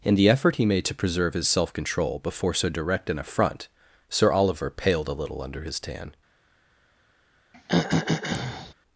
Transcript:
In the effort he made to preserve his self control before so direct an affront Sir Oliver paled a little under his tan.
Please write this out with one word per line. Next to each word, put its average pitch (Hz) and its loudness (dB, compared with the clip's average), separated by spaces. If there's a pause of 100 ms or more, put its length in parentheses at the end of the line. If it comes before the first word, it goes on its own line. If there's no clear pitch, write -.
In 101 4
the 98 6
effort 135 4
he 120 2
made 98 2
to - -4
preserve 87 0
his 85 -2
self 87 2
control 73 -2
before 85 -2
so - 0
direct 82 -4
an 78 -4
affront - -2 (420)
Sir - 4
Oliver 90 2
paled 80 0
a 71 -4
little 71 -6
under 69 -10
his 78 -8
tan. - -12 (2750)